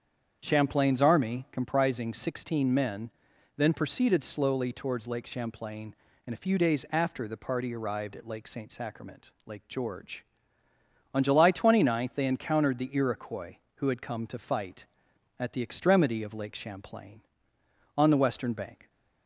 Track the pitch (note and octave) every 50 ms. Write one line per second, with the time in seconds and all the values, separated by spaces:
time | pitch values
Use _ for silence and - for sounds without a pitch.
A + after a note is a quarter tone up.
0 | _ _ _ _ _ _ _ _ - - D#3 D3 C#3+ C#3 - C#3+ C#3 C#3 C3 A#2+
1 | C#3 D3+ F3 D#3 A#2 A2 A#2 B2+ C3 _ - C3 B2+ - - C3+ C3+ C3+ B2 A2+
2 | A#2 A2+ G#2+ - - E3 - - - - E3 D3+ C3+ B2+ B2+ C#3 C3+ A#2 G2+ G2+
3 | A2+ A#2 _ _ _ _ _ _ _ _ _ - D3 D#3 D#3+ - D#3 - - -
4 | B3 B3 F#3+ D#3 - - - - C#3+ C3+ C3+ C3 B2+ B2+ A#2+ - - C3+ B2+ A#2+
5 | G#2+ A#2+ A#2+ A#2+ A#2 - - B2+ A#2 A2+ - - A2+ G#2+ G#2+ G#2+ G#2+ G#2+ - _
6 | _ _ _ _ _ - A2+ - - F#3 F#3+ F#3+ F3 E3 D#3 C3+ - - - D#3+
7 | E3+ E3+ - - A#2+ G#2 A2 - - - C3 B2 B2 B2 A#2 A#2 A2 G#2 G#2 G#2
8 | G#2+ G#2 G2+ - - A2+ A2+ A2 A2 - - A#2 G#2+ A2 - - B2 A2 - -
9 | G#2+ G2+ - - - - _ _ _ - G#2+ G2+ _ _ - C3+ B2 A2 F#2 -
10 | - - - - _ _ _ _ _ _ _ _ _ _ _ _ _ _ _ _
11 | _ _ - C3+ C3+ C3+ C#3 D3+ E3 F#3 F#3 - - A3+ A3+ A3 E3 B2+ A2+ A#2
12 | B2 B2+ - - C3+ C3 C3 - - - D#3 D#3 D3+ C#3 B2+ A#2+ B2+ C3 C#3 C#3
13 | C3+ B2+ A2+ _ - - A#2+ G2+ F2 E2+ - _ _ _ _ _ C#3+ C3+ B2+ A#2+
14 | - - B2 A2+ A2+ G#2+ - A2+ - - C3+ A2+ G2+ F2+ - - - _ _ _
15 | _ _ _ _ _ _ _ _ B2 A#2+ - C3 A#2+ - - - - F3 G3 F#3+
16 | D#3+ A#2+ A#2 A2 G#2+ G#2 A2 G#2+ G#2 G#2 - - - A2 G2 F#2+ G2 - - G#2
17 | G2 G2+ G#2 G#2+ _ _ _ _ _ _ _ _ _ _ _ _ _ _ _ -
18 | D3 D#3 D3+ C3+ C3+ B2 - - - A#2+ A2+ G#2 G2 E2 - _ - _ _ _
19 | _ _ _ _ _